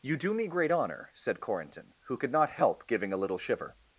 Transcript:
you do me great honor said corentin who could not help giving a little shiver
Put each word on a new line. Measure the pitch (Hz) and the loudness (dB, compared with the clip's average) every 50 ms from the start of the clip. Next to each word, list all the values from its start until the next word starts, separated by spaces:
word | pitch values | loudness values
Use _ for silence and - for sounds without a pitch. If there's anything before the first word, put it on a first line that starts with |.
| - | 0
you | 135 160 | -2 -2
do | 139 - 196 214 | 0 0 0 0
me | 226 226 | 0 -2
great | 185 170 180 165 151 | 0 0 2 4 4
honor | 175 170 127 87 71 - - - _ | 4 4 2 0 -2 -8 -12 -14 _
said | - - 120 98 - | -4 -2 -2 -2 -2
corentin | - - 104 87 80 73 - 85 - - _ _ _ | 0 -2 0 -2 -2 -6 -12 -18 -18 -18 _ _ _
who | - 131 | -8 -4
could | - 139 127 | -4 -2 0
not | 135 156 151 143 | 4 4 2 2
help | - - 160 101 - - - | 2 2 2 2 2 0 -2
giving | - 113 101 101 98 | -2 0 0 0 -2
a | 98 | 0
little | 95 98 95 92 | 0 0 0 -2
shiver | 90 - - 117 85 76 - - _ _ _ _ | -4 0 -2 -2 -2 -2 -12 -12 _ _ _ _